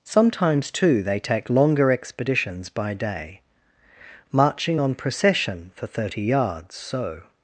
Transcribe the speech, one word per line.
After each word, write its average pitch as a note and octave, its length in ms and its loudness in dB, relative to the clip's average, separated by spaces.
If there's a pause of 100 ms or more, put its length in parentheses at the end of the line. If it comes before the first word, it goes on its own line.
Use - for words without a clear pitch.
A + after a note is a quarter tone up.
Sometimes, F3+ 680 2
too, C3+ 320 2
they G2 160 -2
take A2 300 -2
longer C#3 420 4
expeditions A#2+ 760 -4
by G#2 240 -4
day, F#2+ 480 -8 (880)
marching D3 500 2
on C3+ 160 0
procession G#2 800 -2
for - 120 -8
thirty G#2 340 -4
yards G#2 540 -2
so. F#2 440 -8 (240)